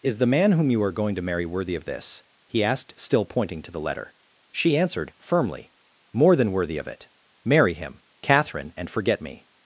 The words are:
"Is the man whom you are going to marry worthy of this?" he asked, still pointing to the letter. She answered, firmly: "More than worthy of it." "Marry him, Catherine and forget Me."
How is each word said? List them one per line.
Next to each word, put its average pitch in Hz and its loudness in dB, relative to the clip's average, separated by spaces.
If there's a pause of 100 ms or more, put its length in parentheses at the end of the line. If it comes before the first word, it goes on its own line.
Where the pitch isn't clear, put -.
"Is 120 -2
the 120 2
man 190 4
whom 160 2
you 113 2
are 98 2
going 104 -2
to 92 -4
marry 87 -2
worthy 90 -2
of 76 -8
this?" - -6 (240)
he 110 0
asked, 117 -2
still - 0
pointing 85 -4
to - -16
the 85 -8
letter. 73 -8 (360)
She 165 0
answered, 151 -2
firmly: 107 -2 (400)
"More 156 6
than 113 0
worthy 80 -2
of 69 -8
it." - -14 (380)
"Marry 117 4
him, 76 -12 (220)
Catherine 139 0
and 87 -8
forget 104 0
Me." 71 -16 (180)